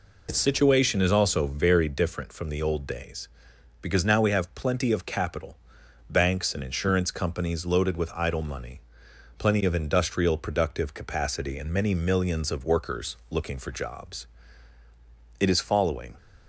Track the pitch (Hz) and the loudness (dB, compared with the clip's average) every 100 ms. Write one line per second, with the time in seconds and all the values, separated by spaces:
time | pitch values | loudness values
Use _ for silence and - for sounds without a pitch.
0 | - - - - 139 139 143 135 131 98 | -20 -16 -6 0 0 4 6 6 4 2
1 | 92 104 101 - 71 71 87 87 80 69 | 4 4 4 2 0 2 4 6 4 0
2 | 82 - 69 - 80 76 78 76 67 60 | -2 -2 -12 -8 -6 -2 -2 -2 -4 -10
3 | - - - - - - - _ 92 95 | -10 -14 -16 -20 -20 -20 -20 _ -2 0
4 | 92 110 110 101 85 - 127 127 127 104 | 4 4 4 2 -2 -4 -4 0 0 0
5 | - - 87 - - - - - - - | -2 -4 -4 -6 -12 -18 -20 -20 -20 -20
6 | - 90 90 92 - 73 65 - 98 92 | -2 2 2 0 -2 -6 -6 -4 2 2
7 | 87 - 87 85 87 82 87 90 95 85 | 0 -2 -4 -2 -2 -2 0 2 2 0
8 | 82 87 85 80 78 65 60 64 - - | -4 -2 -2 -2 -4 -8 -10 -14 -20 -20
9 | - - - - 110 104 95 85 73 90 | -20 -20 -20 0 2 4 2 0 2 2
10 | 87 - 85 78 - 78 82 - 76 - | 2 2 2 2 -2 -2 -2 -2 -6 -6
11 | 71 76 73 - 69 69 78 87 107 90 | -8 -4 -4 -4 -6 -6 -4 -2 0 0
12 | 85 92 90 82 78 73 69 82 - 58 | 2 2 0 -2 -2 -4 0 0 0 -8
13 | - - - 78 - 65 - - 58 62 | -8 -12 -6 -4 -4 -8 -8 -8 -8 -10
14 | - - - - - - - - - - | -14 -16 -16 -20 -20 -20 -20 -20 -20 -20
15 | - - - - 95 90 - 104 92 64 | -20 -20 -20 -2 0 0 2 0 2 -2
16 | 60 - - - | -10 -18 -20 -20